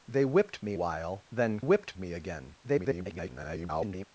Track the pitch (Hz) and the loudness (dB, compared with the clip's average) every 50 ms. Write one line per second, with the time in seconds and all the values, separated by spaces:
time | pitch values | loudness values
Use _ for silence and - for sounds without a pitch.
0 | _ - 117 139 139 131 135 190 208 202 - - 107 104 101 85 87 85 80 80 | _ 0 2 4 4 6 6 4 4 4 -2 -6 -4 -4 -2 0 0 0 0 -2
1 | 82 85 95 101 - - 110 117 120 110 107 104 127 139 196 208 - - - 95 | -2 -4 -4 -6 -8 -6 2 2 2 4 2 0 4 4 4 4 4 -6 -10 -8
2 | 95 87 85 87 80 92 85 76 65 67 80 - - 123 143 139 92 - - 87 | -6 -6 -6 -6 -4 -6 -6 -6 -10 -14 -18 -16 0 2 2 2 4 2 0 0
3 | 92 95 82 87 - 73 123 131 - 73 82 80 85 85 78 80 - 104 92 92 | -2 -6 -6 -6 -8 -8 -8 -8 -8 -6 -6 -6 -4 -2 -2 -2 -2 -2 -4 -6
4 | 98 - | -8 -10